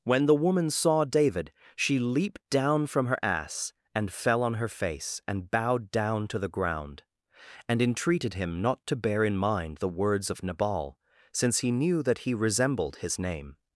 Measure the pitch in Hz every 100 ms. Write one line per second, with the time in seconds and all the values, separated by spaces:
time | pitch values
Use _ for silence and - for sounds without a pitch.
0 | 117 127 143 147 170 185 160 - 170 156
1 | 147 151 143 90 80 _ - - - 135
2 | 123 127 202 - _ 139 139 151 147 147
3 | 123 127 104 85 78 - - _ _ 110
4 | 101 - 127 117 120 110 113 - 95 73
5 | - - - 98 90 113 117 123 104 113
6 | 107 110 107 104 92 - 90 80 73 71
7 | _ _ _ _ - - - 117 123 120
8 | - 175 117 95 87 85 110 131 - 135
9 | 110 104 107 98 101 104 80 76 95 87
10 | 101 101 95 92 92 85 104 95 69 -
11 | _ _ _ - 127 117 123 120 160 170
12 | 127 113 127 117 110 101 131 120 76 -
13 | 87 - 92 80 71 73 _